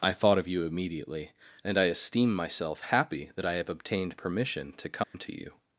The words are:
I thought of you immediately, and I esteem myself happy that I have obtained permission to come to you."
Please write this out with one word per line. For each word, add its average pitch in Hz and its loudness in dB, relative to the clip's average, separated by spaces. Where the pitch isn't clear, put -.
I 95 2
thought 101 6
of 85 -2
you 90 0
immediately, 80 -6
and 98 2
I 95 8
esteem 113 4
myself 82 -2
happy 76 0
that 90 -6
I 87 0
have 87 -2
obtained 92 -4
permission 90 -4
to - -10
come - -6
to - -10
you." - -14